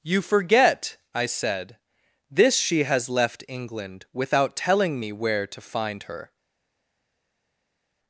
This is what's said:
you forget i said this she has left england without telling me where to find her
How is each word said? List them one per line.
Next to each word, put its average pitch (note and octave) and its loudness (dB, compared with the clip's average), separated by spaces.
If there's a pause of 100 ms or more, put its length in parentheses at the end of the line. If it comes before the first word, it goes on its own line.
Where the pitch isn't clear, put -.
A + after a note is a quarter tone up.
you F3+ 0
forget G3+ 2 (160)
i A#2+ -2
said G2 -6 (540)
this G3+ 6
she D#3+ 0
has B2+ 0
left B2 0
england A2+ -12
without C3+ 0
telling F3+ 0
me A2 -6
where G#2+ -2
to - -16
find G#2+ -6
her - -12 (1800)